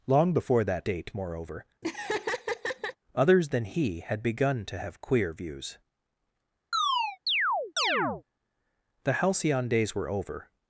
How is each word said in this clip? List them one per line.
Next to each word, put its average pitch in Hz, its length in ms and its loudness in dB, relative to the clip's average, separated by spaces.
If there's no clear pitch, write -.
Long 156 260 6
before 120 300 4
that 95 240 0
date, 90 280 -4
moreover, 85 520 -6
others 160 340 6
than 120 160 0
he 98 360 -2
had 107 200 -4
begun 120 460 0
to 92 120 -8
have 98 220 -10
queer 101 320 2
views. 78 460 -10
The 135 80 2
halcyon 147 560 0
days 113 260 2
were 82 140 -2
over. 90 420 -6